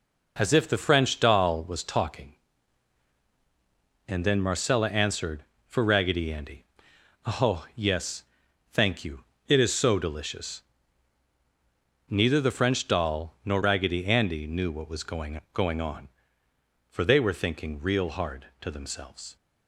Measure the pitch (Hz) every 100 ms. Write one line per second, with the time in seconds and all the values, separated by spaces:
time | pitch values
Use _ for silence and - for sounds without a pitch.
0 | _ _ _ - 104 151 - 110 - 143
1 | 131 - 117 104 90 82 80 82 - 120
2 | 80 - 69 _ _ _ _ _ _ _
3 | _ _ _ _ _ _ _ _ _ _
4 | - 90 92 101 95 90 - 123 107 104
5 | 104 - 85 76 _ _ _ - 107 101
6 | 92 87 82 78 76 - _ _ _ _
7 | _ _ - 101 131 85 - - 101 90
8 | - - _ _ _ _ _ - 101 85
9 | 85 - _ _ - 143 117 - 131 98
10 | 85 76 - - - - _ _ _ _
11 | _ _ _ _ _ _ _ _ _ _
12 | _ 101 117 151 131 - 123 131 - 92
13 | 80 78 82 _ 101 98 101 98 92 87
14 | 90 117 101 80 76 87 90 78 78 80
15 | - 85 76 76 _ - 90 80 80 -
16 | - _ _ _ _ _ _ _ _ -
17 | 85 143 110 85 92 80 78 76 87 98
18 | 87 80 82 67 - _ - 73 69 -
19 | 69 - - - _ _